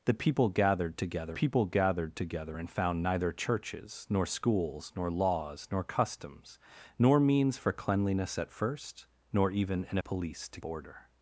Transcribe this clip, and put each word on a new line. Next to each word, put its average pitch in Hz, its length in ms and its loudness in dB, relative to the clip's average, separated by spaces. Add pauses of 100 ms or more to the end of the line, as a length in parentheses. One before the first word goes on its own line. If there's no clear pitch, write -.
The 117 100 4
people 135 340 2
gathered 92 480 2
together 82 400 -6
people 127 360 0
gathered 87 500 0
together 78 420 -6
and 82 140 -8
found 87 320 -2
neither 90 280 0
churches, - 800 -6
nor 95 160 2
schools, 85 720 -2
nor 87 140 -2
laws, 85 600 -2
nor 95 140 -2
customs, - 760 -4 (400)
nor 131 220 8
means 139 380 4
for - 160 -2
cleanliness 98 640 0
at 85 120 -4
first, - 560 -6 (240)
nor 98 200 4
even 95 400 0
an 98 120 0
police 87 460 -6
to - 140 -16
order. 78 460 -10 (120)